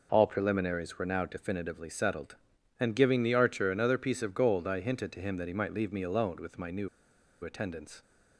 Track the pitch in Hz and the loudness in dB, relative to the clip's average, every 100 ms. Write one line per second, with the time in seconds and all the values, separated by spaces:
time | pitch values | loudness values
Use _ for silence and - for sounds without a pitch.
0 | _ 107 104 - 101 98 92 85 82 - | _ 6 6 4 2 2 0 -2 -6 -6
1 | 92 92 87 - - 92 82 82 80 - | -2 -2 -2 -6 -4 -4 -4 -8 -10 -2
2 | 104 80 71 - _ _ _ _ 120 104 | -2 -2 -10 -18 _ _ _ _ -2 6
3 | 131 127 117 123 123 - 98 95 120 127 | 6 6 4 4 4 2 0 2 2 2
4 | 135 120 107 92 127 95 85 95 123 127 | 0 -2 -2 2 4 4 0 -2 -2 -4
5 | 95 90 98 92 87 95 95 95 107 98 | -4 -6 -4 -4 -4 -2 -2 -2 -2 -2
6 | 90 104 107 80 82 - 87 95 98 _ | -2 0 0 -4 -10 -8 -8 -6 -6 _
7 | _ _ _ _ 85 - 101 82 76 - | _ _ _ _ -12 -6 -6 -6 -12 -20
8 | _ _ _ | _ _ _